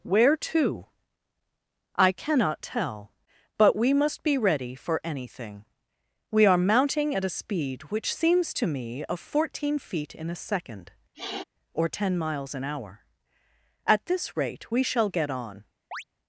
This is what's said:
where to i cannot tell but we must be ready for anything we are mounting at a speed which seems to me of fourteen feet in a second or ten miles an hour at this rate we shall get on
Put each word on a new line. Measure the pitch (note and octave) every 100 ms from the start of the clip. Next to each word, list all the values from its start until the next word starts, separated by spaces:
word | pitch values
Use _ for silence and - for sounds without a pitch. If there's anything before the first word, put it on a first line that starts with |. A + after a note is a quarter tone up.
where | D#3+ G3+ B3
to | D#4 - E4 B3+ G#2 - _ _ _ _ _ _ _ _ _ _
i | - F#3+
cannot | - - D4 E3+ -
tell | - B3 D3+ G#2+ G#2 _ _ _ _ -
but | G#3 -
we | B3
must | C#4+ D4 -
be | D4+ C#4
ready | G#3+ D3 B2
for | B2+ - D#3+
anything | E3+ C#3+ B2 - A2 G#2 - _ _ _ _ _ _
we | G#3+ G#3
are | F3+
mounting | F3+ A3+ C#4+ D4+ D4
at | A3
a | F#3
speed | - - F#3+ C#3 C3
which | D3 G#3+ -
seems | - E4 F4+ E4+
to | - F#3+
me | C#3 A#2 B2
of | D3 -
fourteen | - D4 D#4 - D4 D4
feet | - D3+ D3
in | - E3
a |
second | E3+ - F#3+ - G#2 E2+ _ _ - - - - _ _
or | - E3
ten | - G3
miles | F3+ D#3+ D3 C3+
an | C#3
hour | C3+ D3 G2+ G#2+ _ _ _ _ _ _ _ _ -
at | F#3+
this | - F#4 - -
rate | C3 A2 -
we | A#3+
shall | B3+ B3+ G#3
get | E3+ D3
on | C3 A#2 G2+ - _ _ - - _